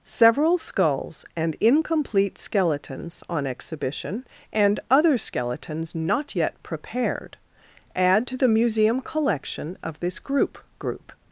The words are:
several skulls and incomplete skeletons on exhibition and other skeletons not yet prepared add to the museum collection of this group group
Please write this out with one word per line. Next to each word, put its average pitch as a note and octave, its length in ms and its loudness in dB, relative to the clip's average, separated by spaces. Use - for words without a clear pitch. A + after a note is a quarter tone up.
several C#4+ 540 4
skulls D#3+ 680 -2
and D#3+ 260 0
incomplete A#3+ 760 2
skeletons E3 880 -2
on D#3 160 0
exhibition C#3+ 800 -6
and G#3 280 2
other D4+ 300 4
skeletons D3+ 720 -6
not F#3+ 420 -2
yet E3 280 -2
prepared - 760 -6
add F#3 320 2
to B3+ 100 -8
the B3+ 120 4
museum A3 520 2
collection F3+ 840 -4
of D#3+ 160 -8
this F3 200 -4
group - 440 -2
group - 340 -6